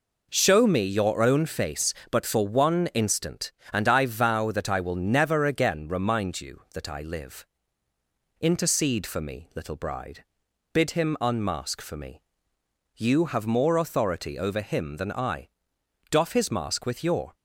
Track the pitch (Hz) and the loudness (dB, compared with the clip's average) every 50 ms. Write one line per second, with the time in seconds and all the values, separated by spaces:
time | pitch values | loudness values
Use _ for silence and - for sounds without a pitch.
0 | _ _ _ _ _ _ - - - - 190 214 247 220 170 120 98 95 98 107 | _ _ _ _ _ _ -2 2 4 6 8 8 8 6 6 4 2 2 2 2
1 | 101 107 - 101 113 123 135 147 160 151 - - 104 78 76 - - - - - | 2 2 2 4 4 4 4 4 2 0 -2 -2 -2 -2 -2 -2 -4 -4 -4 -6
2 | - - - 117 - - - 113 104 101 110 131 139 160 170 175 175 160 - 113 | -8 0 0 0 0 2 2 2 2 4 4 4 4 4 4 2 0 0 0 0
3 | 110 98 - - - 78 - - - - _ _ - - - 101 107 117 120 131 | 2 2 0 -2 -4 -8 -10 -10 -12 -12 _ _ -14 -4 -2 0 4 4 4 4
4 | 135 123 110 107 120 117 113 110 110 110 98 104 98 - 98 95 90 90 90 90 | 4 0 0 0 2 2 2 2 0 0 -2 -2 -2 0 -2 0 0 -2 -2 -2
5 | 90 101 117 139 156 147 160 151 147 147 127 - 127 110 82 78 78 78 90 92 | 0 2 4 2 4 2 2 0 2 0 0 2 0 0 0 -2 -6 -4 -2 0
6 | 95 104 113 113 101 92 82 - 69 67 - - _ _ - 80 - 80 73 71 | 0 0 0 0 -2 -4 -6 -8 -10 -12 -16 -18 _ _ -12 -12 -10 -8 -10 -10
7 | 76 80 85 80 69 65 - - - _ _ _ _ _ _ _ _ _ _ _ | -8 -8 -8 -8 -8 -12 -16 -20 -20 _ _ _ _ _ _ _ _ _ _ _
8 | _ _ _ _ _ _ _ _ - 165 175 - 180 165 - - 160 143 123 107 | _ _ _ _ _ _ _ _ 2 2 2 2 0 0 0 2 2 0 0 -2
9 | 87 - - 90 78 73 65 65 82 _ _ - - - 78 73 - 78 67 65 | -4 -4 -6 -6 -6 -6 -10 -12 -16 _ _ -12 -8 -8 -8 -6 -6 -8 -8 -8
10 | 65 - 71 - _ _ _ _ _ _ _ _ _ _ _ 156 160 156 - 170 | -10 -14 -16 -18 _ _ _ _ _ _ _ _ _ _ _ 0 0 2 0 -2
11 | 160 156 156 - 117 120 120 117 104 95 85 69 - - - - - - 82 76 | -2 -2 -2 0 0 0 0 0 0 -2 -2 -4 -6 -8 -10 -10 -10 -12 -12 -12
12 | 69 65 65 - _ _ _ _ _ _ _ _ _ _ _ _ _ _ _ _ | -12 -14 -16 -18 _ _ _ _ _ _ _ _ _ _ _ _ _ _ _ _
13 | 110 117 135 156 170 147 - 113 104 113 113 120 131 160 165 165 170 - - 143 | 0 2 2 2 2 0 -2 -4 -2 0 0 2 2 2 2 0 0 0 -2 0
14 | 117 95 87 80 - 80 71 65 90 101 95 107 101 - 165 135 85 71 73 76 | 0 0 -2 -4 -6 -8 -6 -2 -4 -2 -2 -4 -4 -2 -4 -4 -4 -4 -6 -6
15 | 92 101 92 117 127 117 82 69 67 _ _ _ _ _ _ _ _ _ _ _ | -6 -6 -4 -4 -4 -4 -6 -6 -10 _ _ _ _ _ _ _ _ _ _ _
16 | _ _ - 151 165 - - 240 220 - 117 92 73 - - - - 123 123 - | _ _ 2 2 2 2 0 0 0 0 -4 -4 -4 -4 -8 -4 -4 -6 -6 -2
17 | - 170 170 107 65 65 _ _ | -2 -2 -2 -2 -4 -8 _ _